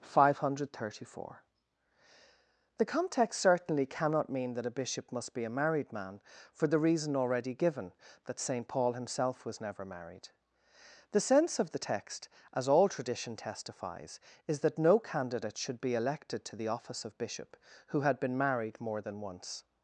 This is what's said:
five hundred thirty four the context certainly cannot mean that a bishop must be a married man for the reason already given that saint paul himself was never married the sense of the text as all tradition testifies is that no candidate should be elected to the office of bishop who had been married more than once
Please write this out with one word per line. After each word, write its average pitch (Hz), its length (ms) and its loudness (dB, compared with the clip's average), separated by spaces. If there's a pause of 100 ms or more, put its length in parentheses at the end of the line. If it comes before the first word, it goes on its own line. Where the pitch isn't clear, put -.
five 143 360 6
hundred 139 340 -2
thirty - 380 -8
four - 320 -14 (1400)
the 226 60 6
context 277 540 0
certainly 170 460 4
cannot 156 460 0
mean 127 240 -2
that 117 100 -4
a 120 60 -2
bishop 123 400 -6
must 120 240 -8
be 120 80 -4
a 110 60 -4
married 147 440 0
man 98 300 -10 (280)
for - 140 0
the 156 140 4
reason 156 360 2
already 127 380 0
given 135 400 0 (320)
that - 140 -8
saint 123 280 -2
paul 123 260 2
himself 127 520 -2
was 113 160 -8
never 101 240 -8
married 90 440 -14 (840)
the 208 100 4
sense 294 380 4
of 190 100 0
the - 100 -6
text - 520 -6 (240)
as 131 160 0
all 175 180 8
tradition 120 480 -6
testifies - 840 -10 (260)
is 147 140 -2
that 156 160 2
no 170 220 6
candidate 123 580 -4
should - 240 -6
be 123 140 0
elected 120 500 -4
to - 100 -14
the 110 140 -4
office 120 340 -6
of 110 140 -12
bishop - 400 -10 (300)
who 151 140 0
had 139 200 0
been 127 160 -2
married 123 420 0
more 107 220 -4
than 104 180 -8
once 98 460 -12 (180)